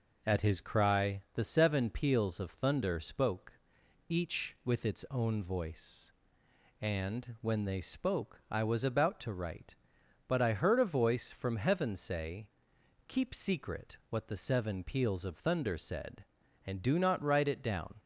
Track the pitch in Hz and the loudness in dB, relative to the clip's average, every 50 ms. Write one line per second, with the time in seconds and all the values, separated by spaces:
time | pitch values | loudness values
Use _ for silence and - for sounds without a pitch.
0 | _ _ _ _ _ 110 107 101 - 104 98 - - - - 110 104 101 101 98 | _ _ _ _ _ 2 2 4 4 2 2 2 -2 0 2 4 4 6 4 4
1 | 101 101 98 98 - _ _ - 107 - - 160 160 160 147 143 120 110 - - | 2 0 -2 -6 -10 _ _ -2 -2 2 4 4 4 6 4 2 0 0 -2 -2
2 | - 143 131 117 104 95 - - 95 82 - - - 135 147 139 107 92 85 82 | 0 2 4 4 2 2 -2 -4 -6 -8 -4 -2 0 0 2 2 0 0 0 -2
3 | - - - - 135 117 92 - _ - - _ _ _ _ _ _ _ _ _ | -4 -8 -2 0 0 0 0 -2 _ -20 -20 _ _ _ _ _ _ _ _ _
4 | _ _ 165 170 175 - - - - - - _ _ 127 120 - - 110 98 - | _ _ -2 -2 0 -2 -4 -6 -6 -8 -12 _ _ -2 -2 0 0 -4 -4 -4
5 | - - 139 127 113 113 110 107 95 87 92 90 82 80 82 - - - - - | -8 -6 -2 0 0 2 0 0 -2 -2 -2 -2 -2 -4 -6 -10 -12 -12 -12 -12
6 | - - _ _ _ _ _ _ _ _ _ _ _ _ _ _ 107 107 104 98 | -14 -16 _ _ _ _ _ _ _ _ _ _ _ _ _ _ -2 -2 0 0
7 | 95 98 107 123 123 123 113 - - 110 110 107 104 98 95 95 90 - - - | 0 -2 -2 -4 -6 -8 -12 -4 -2 0 0 2 2 0 0 -2 -2 -4 -8 -2
8 | - 185 202 151 110 - - - _ _ 110 110 110 110 117 113 120 135 120 139 | 0 0 0 0 -2 -6 -14 -20 _ _ -2 0 2 2 0 2 0 0 2 2
9 | 147 170 214 - - 120 98 90 87 82 85 - - - - _ _ _ _ _ | 2 2 0 -4 -8 -6 -4 -4 -4 -6 -6 -8 -14 -20 -20 _ _ _ _ _
10 | _ _ _ _ _ - 131 123 123 113 110 98 151 190 226 254 254 190 151 131 | _ _ _ _ _ -2 0 2 2 2 2 2 4 4 4 4 2 2 2 2
11 | 117 113 120 120 - - - - - 123 117 107 98 170 202 190 165 117 98 90 | 4 4 2 0 -2 -8 -10 -4 -2 -2 -2 0 2 0 0 2 0 -4 -2 -4
12 | - - 92 82 80 80 85 104 110 _ _ _ _ _ _ _ _ _ _ _ | -4 -4 -4 -4 -4 -4 -6 -10 -12 _ _ _ _ _ _ _ _ _ _ _
13 | _ - - 262 262 - - - - - 190 143 - - 82 - - - - - | _ -4 -2 -2 -2 -2 -4 -4 0 0 -2 -2 -2 -6 -8 -8 -8 -12 -20 -20
14 | _ _ - 110 - - 107 95 - - 131 123 107 107 98 92 87 - - 135 | _ _ -4 -4 -4 -4 -6 -4 0 2 2 2 2 0 -2 -2 -4 -4 -2 0
15 | 127 110 95 87 87 95 82 - - 160 175 170 135 107 87 78 - - 90 73 | 0 2 0 0 -2 -6 -6 -2 -2 0 0 0 0 -2 -2 -2 -4 -6 -6 -6
16 | - - - - - _ _ _ _ _ _ _ _ 95 95 95 92 123 147 175 | -6 -8 -12 -14 -20 _ _ _ _ _ _ _ _ -6 -6 -2 0 2 2 4
17 | 185 185 180 - - 147 143 147 147 143 135 - - 120 101 85 - - - - | 4 2 2 0 0 2 2 4 2 2 -2 -2 -2 -2 -2 -2 -4 -6 -12 -16
18 | _ | _